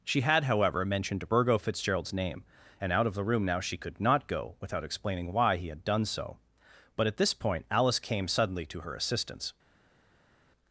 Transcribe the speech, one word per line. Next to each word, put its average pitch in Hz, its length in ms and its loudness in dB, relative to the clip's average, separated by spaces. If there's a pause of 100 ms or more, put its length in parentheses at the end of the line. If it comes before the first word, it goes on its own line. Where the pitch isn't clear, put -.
She - 180 0
had, 156 240 2
however, 98 400 4
mentioned 98 440 -2
Burgo 117 280 6
Fitzgerald's 98 560 -2
name, 92 300 -4 (380)
and 92 120 0
out 113 140 4
of 95 80 -2
the 101 100 -2
room 110 200 2
now 90 160 0
she 92 160 -6
could - 220 -10
not 127 280 2
go 67 340 -4
without 85 240 -6
explaining 87 480 -6
why 107 240 2
he 85 120 -8
had 76 160 -12
done 107 200 2
so. - 320 -8 (600)
But 110 100 2
at 107 100 -2
this - 160 2
point 92 380 -2
Alice 120 280 4
came 98 280 -2
suddenly 90 400 0
to 82 140 -10
her 76 140 -10
assistance. - 580 -6 (1160)